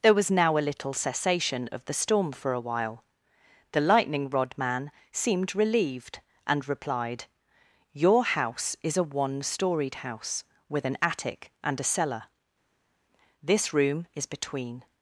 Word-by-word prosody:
There 220 -1 +10
was 205 -1 +3
now 170 -4 +5
a 150 -1 +1
little 135 -1 -4
cessation 135 -2 0
of 125 - -10
the - - -5
storm 200 -8 +2
for 130 0 -3
a 125 - -2
while. 115 -1 -4 0.7
The 150 - +3
Lightning 150 -7 +4
rod 130 -2 0
man 130 +2 -2 0.2
seemed 190 -4 0
relieved, 215 - 0 0.3
and 145 -2 +1
replied: 120 -4 -4 0.7
"Your 190 +11 +6
house 145 - 0
is 160 +2 -1
a 180 - +5
one 140 -3 -3
storied 155 -6 -1
house, 120 -4 -5 0.2
with 145 -2 -3
an 130 +1 -2
attic - - -2
and - - -1
a - - +1
cellar; - - 0 1.2
this 190 +2 +2
room 145 +3 +2
is 145 -2 -3
between. 125 -4 -7
145 Hz, 150 wpm, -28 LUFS, 130-175 Hz, 1.2 s, There